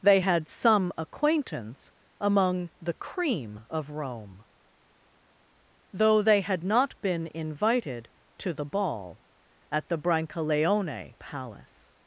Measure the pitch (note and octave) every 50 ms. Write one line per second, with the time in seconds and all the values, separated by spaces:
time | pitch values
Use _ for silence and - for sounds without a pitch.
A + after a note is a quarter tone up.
0 | - G3 G3 F#3+ F3 G3 F3 E3+ D#3+ - - - - A#3 A3 G3+ F#3+ F3 - -
1 | D#3+ _ - - - D4 E4 D#4 C4 - D#3+ B2+ G#2+ G#2+ C3+ - - - _ _
2 | _ _ _ _ G3+ G#3 G3+ G3+ F#3+ F#3 F#3 F3+ F3 E3+ _ _ E3+ E3+ E3 _
3 | - - - - F4 D#4+ A3+ D3+ A#2+ G#2+ G#2 G#2 A2 _ D#3+ D#3+ D3 C#3+ D3 D3+
4 | D3 C3 B2 A2+ G#2+ G2 F#2 G2 - _ _ _ _ _ _ _ _ _ _ _
5 | _ _ _ _ _ _ _ _ _ _ _ _ _ _ _ _ _ _ - F3+
6 | G#3+ A3 G#3+ G#3+ G3+ A3 G#3+ G3+ F3 - G3 E3+ E3 F#3+ G#3 A#3+ C4+ C4 - _
7 | - F#3+ F3 E3 E3 E3 - E3 D#3+ D#3 D3+ C#3+ G#3 A3 A#3+ B3+ - D#3+ B2 A#2
8 | A#2 - _ _ _ _ _ - - G3 D#3 C#3+ C#3+ C#3+ - G3+ G3+ D#3+ B2 G#2
9 | F#2+ F2+ E2 _ _ _ _ _ _ _ _ _ _ _ D3 D3+ - _ E3+ D#3
10 | D3 F3 E3 D#3+ D#3+ - - E3+ D#3 D3+ D3+ D3+ D#3 E3+ G#3 G#3 G3 D#3+ B2 G2+
11 | E2+ - - _ - - - C#3 C3 A#2+ G2+ F2+ - - - - - - _ _
12 | _